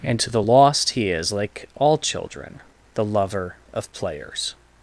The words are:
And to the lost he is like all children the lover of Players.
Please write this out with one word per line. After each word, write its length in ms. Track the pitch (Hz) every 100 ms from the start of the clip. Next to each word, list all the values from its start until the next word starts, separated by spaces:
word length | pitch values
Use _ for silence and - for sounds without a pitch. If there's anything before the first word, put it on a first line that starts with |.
And 160 | - 117
to 100 | -
the 120 | 117
lost 520 | 104 127 139 143 -
he 200 | 127 101
is 200 | 85 87
like 340 | 101 104 - -
all 220 | - 143 156
children 640 | - 90 82 - - - - _ _
the 100 | -
lover 500 | 104 104 95 98 90 - -
of 180 | 110 -
Players. 640 | - 92 73 58 - - - _ _